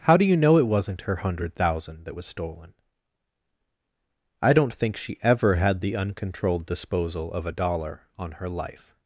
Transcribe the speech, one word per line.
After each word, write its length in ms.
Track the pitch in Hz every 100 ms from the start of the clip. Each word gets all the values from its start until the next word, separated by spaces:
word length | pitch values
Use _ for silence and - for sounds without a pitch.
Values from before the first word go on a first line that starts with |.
How 120 | - 175
do 80 |
you 100 | 196
know 220 | 175 151 165
it 80 |
wasn't 360 | 120 104 98 92
her 160 | - 95
hundred 380 | 98 87 87
thousand 500 | - 87 80 - 80
that 120 | 82
was 100 | 85
stolen?" 480 | - - 82 80 - _ _ _ _ _ _ _ _ _ _ _ _ _ _ _ _ _
"I 120 | 120
don't 200 | 147 135
think 220 | - 113
she 240 | 104 - -
ever 340 | 113 123 110 95
had 240 | 98 95
the 160 | 98 104
uncontrolled 680 | 98 - 98 - 98 87
disposal 680 | 85 87 - 90 85 82 82
of 120 | 87
a 60 | 82
dollar 540 | 82 90 85 78 - _ -
on 140 | 87
her 160 | 78 92
life." 460 | 87 76 - _ _